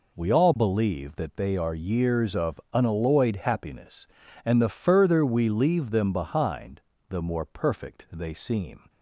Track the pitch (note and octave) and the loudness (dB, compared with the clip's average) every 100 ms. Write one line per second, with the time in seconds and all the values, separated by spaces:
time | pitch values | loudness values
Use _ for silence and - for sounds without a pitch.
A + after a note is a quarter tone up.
0 | _ - E2+ C3+ F3+ B2 G#2+ G2 A2+ D2+ | _ -6 0 4 4 4 2 2 0 -2
1 | C#2 - D#2+ - G2 F#2+ E2 E2 F2 A#2 | -8 -8 -8 -4 -2 -2 -2 -4 -2 0
2 | B2 A#2+ A2+ F#2+ E2 - _ B2 B2 G#2+ | 0 0 0 -2 -4 -6 _ 0 2 2
3 | A#2+ D3 B2 G2 - A2 - B2 - - | 2 4 2 0 -2 -2 -6 -12 -16 -20
4 | - _ - - A#2 A#2+ A#2 - - F#3+ | -20 _ -20 -8 2 2 2 0 2 4
5 | F#3+ E3 C#3+ A#2 A2+ G#2+ C#3+ F3 B2 A2 | 6 4 2 2 2 2 0 0 0 0
6 | G2+ F#2 E2 D#3 B2 C2 A1+ C2+ _ _ | 0 -2 -2 -2 -2 -4 -12 -20 _ _
7 | _ F2+ E2+ E2 D#2 - D3+ A2 C#2+ - | _ -4 -2 -4 -6 -4 -4 -2 -10 -16
8 | - D#2+ E2 D#2+ - A2 D2 A1 _ _ | -16 -10 -8 -8 -4 -4 -4 -14 _ _